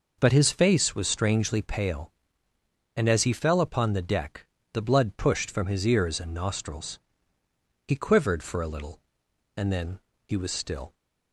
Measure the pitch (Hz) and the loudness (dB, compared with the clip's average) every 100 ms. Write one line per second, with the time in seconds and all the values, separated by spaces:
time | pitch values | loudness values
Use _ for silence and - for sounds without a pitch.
0 | _ _ 123 131 147 - 180 175 - 107 | _ _ 4 6 4 4 4 4 0 -2
1 | 95 - 107 110 104 110 - - 98 76 | -4 0 2 2 2 -2 -2 -4 -2 -4
2 | 78 _ _ _ _ _ _ _ _ - | -10 _ _ _ _ _ _ _ _ -2
3 | 113 113 127 113 151 180 156 - 113 98 | 2 4 2 0 2 2 2 0 0 0
4 | 87 98 78 - _ _ _ 113 107 135 | 0 -2 -2 -16 _ _ _ -6 2 2
5 | 110 - 147 107 - - 98 98 104 117 | 2 0 0 0 -4 -4 -2 0 2 2
6 | 87 82 82 82 95 - - 82 - - | 2 -4 -8 -6 -6 -6 -10 -10 -12 -16
7 | _ _ _ _ _ _ _ _ - 139 | _ _ _ _ _ _ _ _ -6 -4
8 | - 214 120 85 - 90 82 78 76 - | 2 2 2 -2 -4 -6 -4 -6 -10 -14
9 | _ _ _ _ _ - 98 92 85 95 | _ _ _ _ _ -4 -2 -2 -4 -10
10 | _ _ _ 104 90 - - 76 65 _ | _ _ _ -4 -4 -6 -6 -8 -10 _
11 | _ _ _ | _ _ _